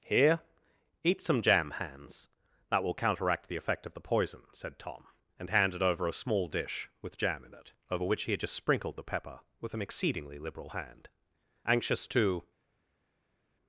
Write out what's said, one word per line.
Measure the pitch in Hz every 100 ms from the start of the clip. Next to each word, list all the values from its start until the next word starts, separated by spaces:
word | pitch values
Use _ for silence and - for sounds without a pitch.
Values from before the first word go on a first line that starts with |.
"Here, | - 107 147 165 - _ _ _ _ _
eat | 165 190
some | - 131
jam, | 107 92 76
Hans. | - 82 69 71 - - _ _ _ _
That | 101
will | 92
counteract | - 113 90 90 85 -
the |
effect | 82 - 95
of | -
the | -
poison," | - 117 87 - -
said | - 85 -
Tom, | - 64 - _ _ _
and | 90
handed | 107 98 90
over | 92 85 87
a |
small | - - 104 87
dish | 85 73 - - _
with | 92 -
jam | 101 78
in | -
it, | - - _ _
over | 90
which | 90 104
he | -
had | 98
just | -
sprinkled | - - 131 82 -
the |
pepper | - 92 - 64 _ _
with | 113
an | 117
exceedingly | 101 - 175 107 71 73
liberal | 80 78 73
hand. | 98 67 60 - _ _ _ _ _
Anxious | - 120 - 123 -
to | 127 104 90 - _ _ _ _ _ _ _ _ _ _ _